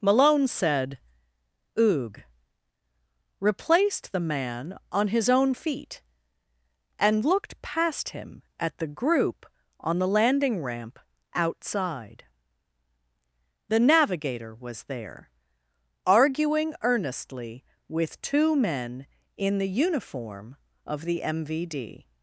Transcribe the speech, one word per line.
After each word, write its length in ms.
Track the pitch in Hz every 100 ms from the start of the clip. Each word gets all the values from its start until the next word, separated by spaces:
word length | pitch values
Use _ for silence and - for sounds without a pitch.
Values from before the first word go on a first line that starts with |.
Malone 440 | 196 220 285 302 269
said: 500 | - 170 143 131 139 _ _ _ _ _ _ _ -
"Oog," 460 | 226 156 117 98 - _ _ _ _ _ _ _ _ _ _ _
replaced 720 | 202 202 - 339 403 - -
the 140 | 180
man 500 | 165 143 127 120 143 - _
on 180 | 196 208
his 200 | 226 220
own 240 | 254 269
feet 520 | 254 320 269 - - _ _ _ _ _ _ _ _ _ -
and 240 | 208 214
looked 360 | 247 392 - -
past 480 | - 320 339 - -
him 340 | 131 90 123 _ -
at 180 | 165 _
the 80 | 156
group 580 | 147 269 330 143 - - _ _ _
on 180 | - 175
the 80 | 185
landing 560 | 208 233 277 269 202
ramp 380 | 135 120 117 - _ _ _
outside. 920 | - 170 - - 208 185 139 107 - _ _ _ _ _ _ _ _ _ _ _ _ _ _ _
The 120 | 220
navigator 760 | 247 320 262 175 143 120 113
was 300 | 110 123 113
there, 460 | - 127 101 55 - _ _ _ _ _ _ _ -
arguing 680 | 208 285 269 302 302 311 -
earnestly 800 | 247 240 156 - - 131 117 123 _ _ _
with 320 | 160 165 -
two 340 | - 285 311
men 520 | 302 202 139 120 123 139 _ _ -
in 220 | 196 202
the 100 | 196
uniform 880 | 190 349 311 - 135 113 101 110 139 _ _ -
of 160 | 147
the 220 | 165 170
M 200 | - 160
V 220 | 151 160 170
D. 420 | 151 117 - - _